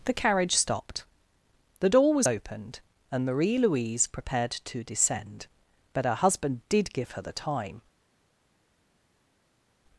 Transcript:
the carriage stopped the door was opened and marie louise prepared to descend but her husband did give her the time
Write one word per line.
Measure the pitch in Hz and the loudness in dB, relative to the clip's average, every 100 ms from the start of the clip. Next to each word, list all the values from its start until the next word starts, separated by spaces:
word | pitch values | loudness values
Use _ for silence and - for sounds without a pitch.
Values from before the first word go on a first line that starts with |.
the | - | -2
carriage | 247 233 196 180 | 0 2 2 2
stopped | - - 110 - - - _ _ _ _ _ _ _ | 0 0 -4 -6 -14 -14 _ _ _ _ _ _ _
the | 190 | 4
door | 254 294 | 6 6
was | 294 | 4
opened | 202 107 - 110 104 - _ _ _ | 2 0 -6 -12 -12 -16 _ _ _
and | 131 | -2
marie | 131 131 180 254 | 0 2 2 2
louise | 240 135 113 117 - | 2 2 -2 -2 -4
prepared | - - 127 120 | -4 -4 -2 -2
to | - - 123 | -4 -8 -10
descend | 117 - - 127 104 104 - _ _ _ _ | -8 -2 0 0 -8 -16 -18 _ _ _ _
but | 135 | -2
her | 127 | 0
husband | 110 190 - 147 123 _ | 2 2 2 -4 -4 _
did | 208 196 | 0 0
give | - 120 | -4 -6
her | - | -10
the | - | -10
time | - - 139 101 - _ _ _ _ _ _ _ _ _ _ _ _ _ _ _ _ _ _ _ _ _ | -8 -6 -4 -6 -12 _ _ _ _ _ _ _ _ _ _ _ _ _ _ _ _ _ _ _ _ _